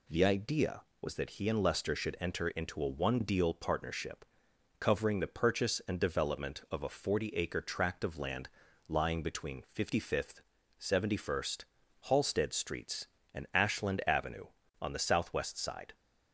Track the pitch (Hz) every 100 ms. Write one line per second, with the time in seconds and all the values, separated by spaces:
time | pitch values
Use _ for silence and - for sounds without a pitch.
0 | _ 80 95 101 107 151 110 - - _
1 | 76 - 69 - 101 110 90 80 - 76
2 | - - 90 - 85 - 82 - 71 67
3 | 92 123 104 95 85 - - 80 62 -
4 | - - - _ _ _ _ _ - 104
5 | 107 101 82 - 117 - 117 - - 90
6 | 92 85 76 71 71 76 - 78 71 -
7 | - 104 107 - 87 82 - - 90 -
8 | 98 80 69 65 - - - _ - 78
9 | 80 82 78 - 76 65 - - 107 113
10 | - 73 - - _ _ _ _ - 95
11 | 104 104 - 69 - - - _ _ _
12 | - 139 139 - 73 - - 64 57 -
13 | - _ _ - 71 92 101 - 101 95
14 | - 73 65 - - _ _ _ 73 71
15 | - 87 85 71 - - - 50 - -
16 | _ _ _